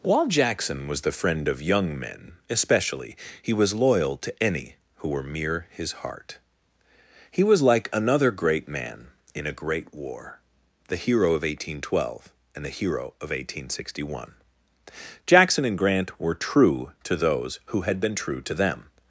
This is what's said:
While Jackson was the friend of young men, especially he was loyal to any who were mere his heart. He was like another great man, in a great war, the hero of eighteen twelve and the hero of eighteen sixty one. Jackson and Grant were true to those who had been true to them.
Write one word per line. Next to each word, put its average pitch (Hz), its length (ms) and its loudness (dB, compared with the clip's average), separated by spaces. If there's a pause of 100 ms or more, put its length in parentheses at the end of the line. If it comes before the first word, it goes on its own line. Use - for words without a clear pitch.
While 277 220 4
Jackson 117 600 0
was 71 140 -4
the 78 100 0
friend 80 360 0
of 67 140 -2
young 82 380 0
men, - 340 -14 (160)
especially 90 640 0 (240)
he 113 140 -2
was 104 220 2
loyal 98 420 2
to - 240 -8
any 78 360 -2 (180)
who - 140 -6
were 71 120 -2
mere 78 480 -6
his - 220 -8
heart. - 480 -12 (920)
He - 140 2
was 208 180 6
like 120 320 6
another 123 380 2
great 80 360 0
man, 60 420 -10 (260)
in 73 100 -8
a 73 80 -4
great 78 400 -6
war, 67 480 -12 (460)
the - 80 -4
hero 95 400 2
of 76 80 -2
eighteen 76 380 -6
twelve 60 500 -4 (240)
and 73 100 -10
the - 100 -8
hero 71 460 -4
of 78 100 -8
eighteen 65 380 -8
sixty - 360 -8
one. 64 280 -10 (920)
Jackson 180 380 6
and 107 120 0
Grant 95 420 0
were 82 160 0
true 73 580 4 (100)
to 92 120 0
those 71 500 -2
who 101 160 -4
had 92 180 -2
been 107 160 -2
true 65 260 -6
to - 140 -6
them. 87 340 -2 (220)